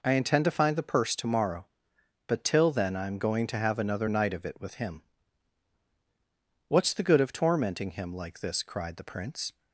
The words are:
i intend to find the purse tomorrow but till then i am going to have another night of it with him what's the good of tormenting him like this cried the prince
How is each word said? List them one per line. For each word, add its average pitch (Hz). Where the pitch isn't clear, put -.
i 131
intend 147
to 156
find 151
the 156
purse -
tomorrow 107
but 117
till 160
then 98
i 95
am 98
going 110
to 113
have 107
another 104
night 107
of 85
it -
with -
him 87
what's -
the 196
good 156
of 135
tormenting 110
him 87
like 87
this 87
cried 85
the -
prince -